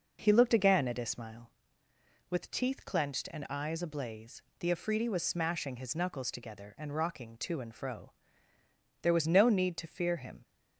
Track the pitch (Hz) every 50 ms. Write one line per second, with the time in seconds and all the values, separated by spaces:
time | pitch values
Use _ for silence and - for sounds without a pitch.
0 | _ _ _ - - 214 208 220 247 - 240 208 185 196 196 165 131 127 117 123
1 | 120 - - - 117 110 110 117 120 - _ _ _ _ _ _ _ _ _ _
2 | _ _ _ _ _ _ 180 175 - - - - 247 254 269 - - - - 175
3 | 147 143 135 - - - - 156 - - 139 143 147 156 165 156 175 160 147 147
4 | 131 117 110 107 110 117 - - _ _ _ _ - 170 175 - - - 214 214
5 | 233 240 214 170 - - - 170 165 165 170 160 - 139 127 120 131 120 - 160
6 | 180 180 - 135 127 - - 123 113 117 107 98 101 104 - - 151 147 143 156
7 | 160 170 - - 120 113 113 - - - 170 143 120 113 - - - 131 120 95
8 | 98 117 _ _ _ _ _ _ _ _ _ _ _ _ _ _ _ _ _ _
9 | - 170 170 170 143 160 170 190 226 247 214 185 185 180 170 - - - - -
10 | 175 175 175 147 123 104 - - - _ _ _ _ _ _